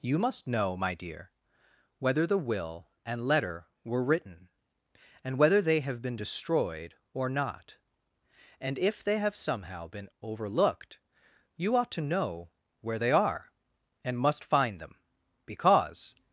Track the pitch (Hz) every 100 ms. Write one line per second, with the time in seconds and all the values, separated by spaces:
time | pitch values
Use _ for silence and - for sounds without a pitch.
0 | 120 151 247 - - 117 98 92 95 87
1 | 87 78 - _ _ _ _ _ _ _
2 | 131 131 165 196 127 101 82 85 - _
3 | 117 120 123 151 98 85 - _ 113 123
4 | 127 165 98 85 90 _ _ _ _ _
5 | - - 131 131 151 202 165 160 139 120
6 | 123 117 104 - - 165 101 80 85 _
7 | _ 131 127 135 135 - - - _ _
8 | _ _ _ _ - _ 135 135 190 -
9 | - 214 208 - - 117 90 90 82 101
10 | 98 _ 113 107 107 117 185 - - -
11 | _ _ _ _ _ - 185 247 240 -
12 | 143 180 127 85 85 _ _ _ 110 113
13 | 117 156 208 80 - _ _ _ _ _
14 | 131 123 139 - - 143 123 90 78 -
15 | _ _ _ _ - 107 180 185 82 -
16 | - - _